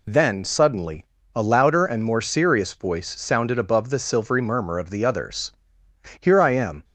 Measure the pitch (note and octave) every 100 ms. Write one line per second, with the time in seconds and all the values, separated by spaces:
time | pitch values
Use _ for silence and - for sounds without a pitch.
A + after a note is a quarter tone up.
0 | - B2 D3 G2 F#2+ - D3+ G#2+ E2+ D#2
1 | _ _ _ A#2 G#2+ A#2+ C#3+ E3 F3 A2+
2 | A2+ A2+ A2 D#3 F3 A#2+ F#2 - F#2 E2+
3 | - - - A#2 A#2 A#2+ G2+ A2+ A#2 C3+
4 | - A#2+ G#2+ B2+ A2+ B2 F2 F2 F2 G2+
5 | A#2+ G#2+ A1 - - _ _ _ _ _
6 | - - F3+ G3 D#3 B2+ G#2+ D2+ _